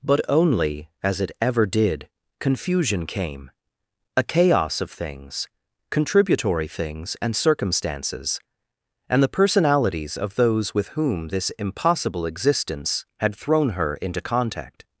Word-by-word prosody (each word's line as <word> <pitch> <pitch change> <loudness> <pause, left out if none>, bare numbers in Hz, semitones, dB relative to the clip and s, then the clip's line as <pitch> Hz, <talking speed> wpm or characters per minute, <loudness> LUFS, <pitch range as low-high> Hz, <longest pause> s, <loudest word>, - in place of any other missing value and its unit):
But 140 +1 +3
only, 105 - +2
as 95 0 0
it 95 - -2
ever 115 -2 +2
did, 105 +1 0 0.3
confusion 135 - 0
came 70 -7 -6 0.7
a - - +5
chaos 170 - +3
of - - -5
things, 70 -4 -6 0.4
contributory 150 - +2
things 80 +3 -6
and 120 -1 -1
circumstances, 95 - +1 0.7
and 130 +2 +4
the 135 - 0
personalities 145 - +3
of 100 -1 -5
those 110 -6 +2
with 105 -1 -1
whom 125 - -2
this 95 +1 0
impossible 100 - -1
existence 80 - 0 0.2
had 110 -1 +1
thrown 150 +6 +1
her 80 -8 -2
into 90 -1 -4
contact. 120 +3 -4
105 Hz, 125 wpm, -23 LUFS, -, 0.7 s, a